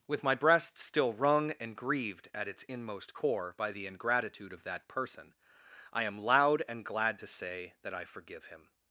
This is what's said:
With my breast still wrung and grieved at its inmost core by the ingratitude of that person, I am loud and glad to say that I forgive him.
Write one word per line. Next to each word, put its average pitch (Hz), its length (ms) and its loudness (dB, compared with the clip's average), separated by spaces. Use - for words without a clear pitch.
With 143 160 -2
my 135 120 4
breast 156 420 4
still 127 360 2
wrung 147 380 4
and 113 240 -8
grieved 120 580 -4
at 104 140 -6
its 98 160 -12
inmost 117 500 -10
core 98 460 -2
by 107 140 -2
the 98 160 -8
ingratitude 104 640 -2
of 85 100 -16
that 92 240 -8
person, 80 480 -8
I 113 100 0
am 104 160 -4
loud 143 500 6
and 117 160 -10
glad 110 340 0
to 104 80 -14
say 90 560 -10
that 98 100 -8
I 87 120 -8
forgive 87 420 -16
him. 80 240 -20